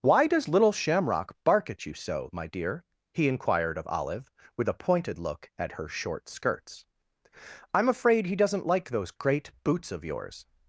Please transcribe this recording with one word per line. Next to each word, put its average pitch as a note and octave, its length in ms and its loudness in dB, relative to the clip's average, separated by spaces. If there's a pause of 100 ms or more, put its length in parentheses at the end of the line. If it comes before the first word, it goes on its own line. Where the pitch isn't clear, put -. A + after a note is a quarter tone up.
"Why F#3+ 220 6
does D#4+ 220 0
little G#3 240 6
Shamrock D3+ 720 0
bark G3 260 4
at - 160 -10
you D#2 80 -10
so, D2 400 -6
my E2 140 -8
dear?" F#2 380 -4 (280)
he D#3 140 0
inquired E2+ 500 0
of D#2+ 100 -8
Olive, E2 440 -6 (260)
with A#2 100 -2
a G#2 80 0
pointed E3+ 440 -2
look - 400 -8
at E2+ 160 -6
her D#2 160 -8
short - 400 -8
skirts. - 560 -6 (880)
"I'm A3 160 4
afraid A3+ 360 2
he F#3 100 -2
doesn't G3 300 0
like F3 260 0
those G2+ 200 -4
great C#3 400 -2 (100)
boots D3+ 300 -2
of E2 140 -8
yours." A1+ 400 -10 (240)